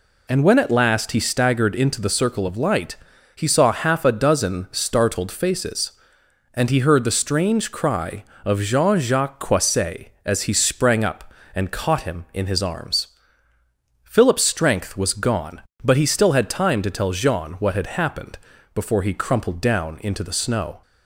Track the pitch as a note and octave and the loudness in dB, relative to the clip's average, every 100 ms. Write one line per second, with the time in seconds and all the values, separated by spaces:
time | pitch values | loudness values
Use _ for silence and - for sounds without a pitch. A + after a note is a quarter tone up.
0 | _ _ - C3 D#3 B3+ - A#2+ A#2+ A2 | _ _ -2 2 6 4 4 4 4 2
1 | - A2+ - - B2 A#2+ A2 G#2+ C3+ B2+ | 0 -2 0 2 2 2 0 2 0 0
2 | G2+ - B2+ G#2 F#2 G2 E3 E3+ E2 - | -2 0 0 0 -4 -2 -2 -2 -4 -14
3 | - _ _ - D#3 - B2+ A2 D#3+ D#3+ | -20 _ _ -6 0 4 4 4 0 2
4 | C#3 A2 C3+ D#3 G2+ F2+ F#2+ - - B2 | 2 2 2 2 0 -4 -6 -6 -2 2
5 | A2+ - F#2 - F3+ F3+ - - - _ | 2 0 -6 -4 -2 -2 -6 -6 -8 _
6 | _ _ _ _ _ - A#2+ C3+ C3+ C#3+ | _ _ _ _ _ -2 2 2 4 4
7 | A#2 - - D3 F#3+ A3+ - - D#3 G2+ | 2 -2 -2 0 0 0 -4 -2 -2 -2
8 | E2+ G#2 - - G2+ G2+ G2+ C3 F3+ G3+ | -4 -10 -14 -8 -2 -2 0 2 4 2
9 | A#2 C3 C#3 - - F#2+ - A#2+ E2+ - | 2 0 -2 -6 0 2 2 0 -2 -6
10 | - _ - G2 - G#2 - - B2 A2 | -16 _ -4 -2 0 0 -2 2 2 4
11 | G#2 - - - - F#2+ F#2 - - D#3 | 0 -4 -16 -20 -8 -4 -4 -4 -2 -2
12 | - E2+ F2 F#2+ F#2 F#2 F#2+ D#2+ - - | -2 -10 -8 -6 -2 -2 -2 -6 -4 -4
13 | - _ _ _ _ _ _ _ _ _ | -4 _ _ _ _ _ _ _ _ _
14 | _ - B3+ - - - D#3+ F#2+ - - | _ 6 6 4 -2 2 2 2 -4 -4
15 | F#2+ G2 B2 G#2 D#2 F2 - _ B2+ C3+ | -4 -2 -2 -2 -4 -14 -20 _ 0 2
16 | D3 - G3+ C#3 G#2 - F#3+ A#2 G2 - | 2 2 4 4 0 -2 0 0 -2 -2
17 | G2 F#2 C3+ G#2 D#2 F2+ G2+ G2 E2+ - | -2 0 0 -2 -6 -4 -2 -2 -4 -4
18 | D#3 - - - - - _ - - G#2+ | -4 -6 -14 -18 -20 -20 _ -8 -2 0
19 | F#2+ F2+ - B2 G#2 E2+ A#2+ G#2+ D#2+ D#2+ | 0 -4 -2 -2 -2 -2 0 0 -4 -8
20 | G#2+ F#2+ F#2 - - A2+ D2+ - _ _ | -6 -6 -4 -6 -4 -4 -6 -10 _ _